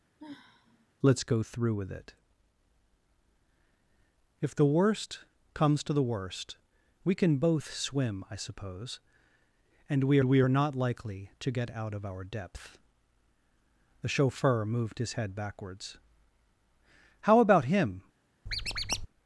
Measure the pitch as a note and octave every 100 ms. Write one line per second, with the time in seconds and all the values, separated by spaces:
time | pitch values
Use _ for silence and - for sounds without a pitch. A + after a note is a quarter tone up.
0 | _ _ D4+ C#4+ - _ _ _ _ _
1 | C#3 B2+ - A2+ G#2+ A#2 A#2 G#2 F#2+ F2+
2 | - _ _ _ _ _ _ _ _ _
3 | _ _ _ _ _ _ _ _ _ _
4 | _ _ _ _ C#3 - D3 D#3 G3+ G#3
5 | - - - _ _ - D3+ D3 - D3
6 | B2 A2 F#2 - - - _ _ _ _
7 | E3+ G3 F3+ C#3 E3+ D#3+ - - - C#3
8 | B2 F#2+ - G#2 - - G2+ F2+ B2 -
9 | _ _ _ _ _ _ _ _ _ C#3+
10 | C3+ C#3+ B2+ C3+ C3 C3+ D3 C3 B2+ A#2+
11 | A2+ G2 G2 _ C#3 B2 A#2+ A2+ A2 G#2
12 | G2+ F#2 F#2+ A2+ F2 - - - _ _
13 | _ _ _ _ _ _ _ _ _ _
14 | A#2+ - C3+ - C#3 A#2 G#2+ A#2+ A2+ -
15 | A2+ - G#2 G2+ G#2 - G2 F#2+ - -
16 | _ _ _ _ _ _ _ _ _ _
17 | _ _ - A3+ A3 F#3 B2 G3+ B2+ F#2
18 | - _ _ _ - - - - - -
19 | - _